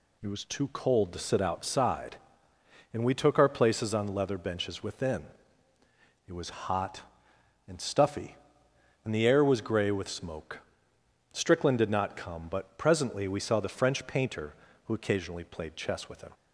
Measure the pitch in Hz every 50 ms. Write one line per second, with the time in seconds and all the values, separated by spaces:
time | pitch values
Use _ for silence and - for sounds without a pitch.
0 | _ _ _ _ - 101 101 101 - _ - - 143 135 - - - 131 131 113
1 | 101 87 - 90 - - 120 101 95 87 82 - - - - 143 127 110 82 71
2 | 64 - - - - _ _ _ _ _ _ _ _ _ - - - _ - 113
3 | 117 123 131 - - 151 139 - 143 135 - - 123 113 107 - 120 107 104 107
4 | 104 104 95 98 98 90 101 90 87 95 87 85 - - 87 - - 104 - -
5 | 135 131 123 87 - - - _ _ _ _ _ _ _ _ _ _ _ _ _
6 | _ _ _ _ _ - 90 87 85 - - - - - 95 92 95 95 - -
7 | - - _ _ _ _ _ _ _ _ _ _ _ - 90 85 - - - -
8 | 143 147 - 101 - 71 - - - _ _ _ _ _ _ _ _ _ _ _
9 | _ 110 110 110 113 117 135 143 147 139 135 110 107 - 113 107 104 101 104 98
10 | 95 - - - - 85 80 78 - _ - - _ _ _ _ _ _ _ _
11 | _ _ _ _ _ _ - - - - 170 - - 147 131 113 113 98 107 104
12 | 101 - - - - 95 85 82 82 82 95 95 - - _ - - 151 170 151
13 | 143 117 104 101 101 95 98 101 - - 117 107 98 - - - 131 131 139 -
14 | - - - 139 131 127 - - 76 73 - - - - - _ _ - 113 107
15 | - - 104 98 85 87 87 87 85 - - - 85 80 - - - - 95 -
16 | - - - - - - - _ _ _